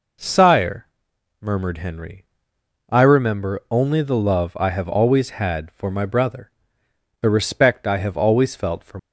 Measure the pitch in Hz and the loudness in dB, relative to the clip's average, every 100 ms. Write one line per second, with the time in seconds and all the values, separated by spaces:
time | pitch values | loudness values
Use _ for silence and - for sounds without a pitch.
0 | _ _ - - 185 143 90 - _ _ | _ _ -4 4 6 6 2 -6 _ _
1 | _ _ _ _ 104 98 92 85 90 80 | _ _ _ _ -4 -2 -2 -6 -8 -10
2 | 85 90 _ _ _ _ _ _ _ 120 | -14 -16 _ _ _ _ _ _ _ 4
3 | 135 143 117 104 98 98 _ 117 139 156 | 6 6 2 -2 -4 -6 _ -2 0 -2
4 | 139 120 101 92 85 - 95 92 87 104 | -2 0 2 0 -2 -4 -4 -4 -4 0
5 | 120 135 123 - 95 82 80 _ 98 98 | 2 2 0 -6 -4 -4 -8 _ -8 -6
6 | 101 120 127 123 - _ _ _ _ _ | -4 -2 -4 -6 -20 _ _ _ _ _
7 | _ _ 113 104 - - 131 - 104 101 | _ _ 0 0 -2 2 2 2 -4 -4
8 | 101 87 107 113 131 - 90 85 _ 95 | -4 -2 2 2 0 -2 -6 -6 _ -20
9 | _ | _